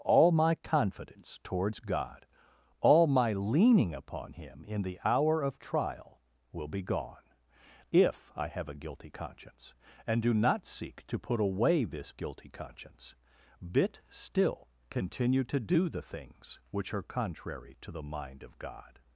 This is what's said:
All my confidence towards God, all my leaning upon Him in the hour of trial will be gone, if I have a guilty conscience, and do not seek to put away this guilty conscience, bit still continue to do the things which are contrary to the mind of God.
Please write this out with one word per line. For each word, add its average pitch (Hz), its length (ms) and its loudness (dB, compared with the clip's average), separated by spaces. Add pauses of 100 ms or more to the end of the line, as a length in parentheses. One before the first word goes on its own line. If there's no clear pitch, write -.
All 135 280 6
my 160 240 4
confidence - 880 -2
towards 95 360 -2
God, 78 460 -4 (540)
all 156 260 8
my 127 280 4
leaning 120 600 4
upon - 400 -8
Him 80 320 -14
in 104 160 -4
the 92 240 -4
hour 147 380 2
of 139 160 -2
trial - 640 -4 (300)
will 78 160 -4
be 95 140 -4
gone, 82 420 -4 (680)
if - 440 2
I 76 120 -2
have 80 200 -6
a 71 80 -8
guilty 76 360 -10
conscience, - 640 -14 (320)
and 113 160 2
do 120 100 4
not 120 320 2
seek - 400 -12
to - 140 -4
put 117 200 -2
away 107 440 2
this 73 280 -8
guilty - 380 -8
conscience, - 640 -16 (480)
bit 104 380 0 (100)
still - 600 -2 (200)
continue 127 540 0
to 135 160 -2
do 123 280 2
the 95 140 -4
things - 580 -14 (120)
which 101 240 -4
are 98 80 -4
contrary 80 760 -6
to - 100 -10
the 80 120 -8
mind 71 380 -8
of 62 160 -18
God. 60 440 -14 (140)